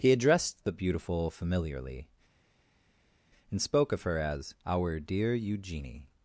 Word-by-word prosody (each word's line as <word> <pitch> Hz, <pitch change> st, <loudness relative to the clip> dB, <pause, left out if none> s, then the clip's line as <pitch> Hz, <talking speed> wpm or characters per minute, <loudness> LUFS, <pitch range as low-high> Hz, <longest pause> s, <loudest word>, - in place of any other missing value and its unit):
He 130 Hz, -, +8 dB
addressed 145 Hz, +7 st, +5 dB
the 105 Hz, -, 0 dB
beautiful 85 Hz, -2 st, -1 dB
familiarly, 75 Hz, -7 st, -4 dB, 1.5 s
and 100 Hz, -, 0 dB
spoke 145 Hz, -2 st, +4 dB
of -, -, -1 dB
her 85 Hz, -3 st, 0 dB
as 75 Hz, -3 st, -4 dB
"Our 90 Hz, -2 st, 0 dB
dear 100 Hz, +10 st, 0 dB
Eugenie." 95 Hz, -, -6 dB
90 Hz, 125 wpm, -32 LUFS, 80-105 Hz, 1.5 s, He